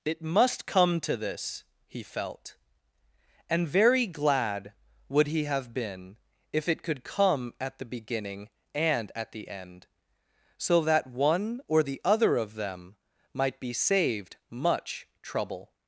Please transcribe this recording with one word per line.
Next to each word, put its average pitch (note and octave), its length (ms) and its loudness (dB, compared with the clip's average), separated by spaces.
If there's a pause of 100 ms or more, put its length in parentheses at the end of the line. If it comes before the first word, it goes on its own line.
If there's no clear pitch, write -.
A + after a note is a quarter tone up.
It D#3+ 180 -4
must F3+ 440 2
come F3 360 4
to C#3+ 140 -2
this, G#2 480 -8 (240)
he B2 140 -8
felt, - 560 -8 (920)
and E3+ 200 0
very A3+ 400 4
glad B2+ 680 0 (340)
would C#3+ 200 4
he D3+ 160 0
have C3+ 300 -2
been G2 440 -4 (340)
if D#3 160 0
it E3 140 0
could D3 220 -4
come C#3+ 560 2
at C3 180 -6
the C3 80 -8
beginning G#2+ 640 -6 (240)
and C#3+ 400 0
at A2+ 200 -8
the A2 160 -10
end, F2+ 380 -14 (720)
so E3+ 240 2
that D#3 260 2
one E3 600 0
or D#3 160 4
the C3+ 220 -4
other G3+ 320 4
of A2 180 -2
them F#2+ 400 -6 (380)
might C3+ 260 -2
be B2 140 -6
saved B2+ 640 0 (120)
much C#3 580 -4 (140)
trouble. G2 520 -6 (140)